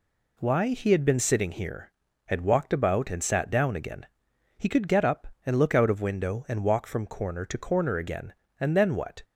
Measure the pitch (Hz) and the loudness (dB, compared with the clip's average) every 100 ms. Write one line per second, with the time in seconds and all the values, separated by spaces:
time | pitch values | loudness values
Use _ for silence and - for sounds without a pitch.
0 | _ _ _ _ 120 143 233 247 214 180 | _ _ _ _ -2 0 0 0 4 4
1 | 143 131 - 117 92 87 87 - - _ | 4 2 2 2 2 -4 -8 -8 -16 _
2 | _ _ - 87 90 123 - 151 104 98 | _ _ -6 -2 2 2 2 0 2 2
3 | 135 87 - 98 - 113 139 90 69 - | -2 -6 -2 -2 0 0 0 -2 -8 -12
4 | - _ _ _ _ _ 208 277 190 196 | -16 _ _ _ _ _ 0 0 2 2
5 | 160 - - - - 127 156 131 113 101 | 2 -2 -8 -10 -2 2 4 4 4 2
6 | 101 98 92 107 131 110 101 110 - 117 | -2 -2 -4 -6 -6 -2 0 0 0 -6
7 | 104 - 98 87 95 - - 180 160 87 | -6 -6 -6 -6 -6 -8 -2 -2 0 -2
8 | 87 85 85 _ _ _ 139 170 202 107 | -4 -8 -10 _ _ _ 0 2 2 0
9 | - - - | -6 -12 -20